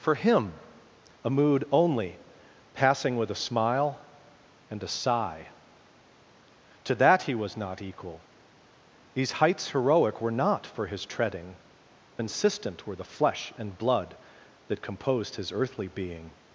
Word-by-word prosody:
For 155 -1 +3
him, 195 - +3 0.7
a - - -1
mood 140 0 +4
only, 135 - +3 0.6
passing 135 -1 +3
with 110 -2 -1
a 105 - -4
smile 125 +5 0 0.7
and 105 -1 -10
a 95 - -7
sigh. 110 -11 -1 1.4
To - - +1
that 185 - +7
he 135 - -2
was 105 -3 -4
not 100 -2 -7
equal; 90 -4 -13 0.9
these 130 -1 -1
heights 160 +5 +3
heroic 140 -3 +4
were 115 +1 -1
not 115 - +1
for - - -6
his - - -7
treading. 95 -5 -4 0.6
Insistent 120 - -2
were - - -7
the - - -10
flesh - - -1
and 105 -4 -9
blood 110 -4 0 0.5
that - - -3
composed 110 +3 -3
his 95 -5 -6
earthly 130 -7 -3
being. 85 -4 -9
115 Hz, 135 wpm, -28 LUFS, 95-135 Hz, 1.4 s, that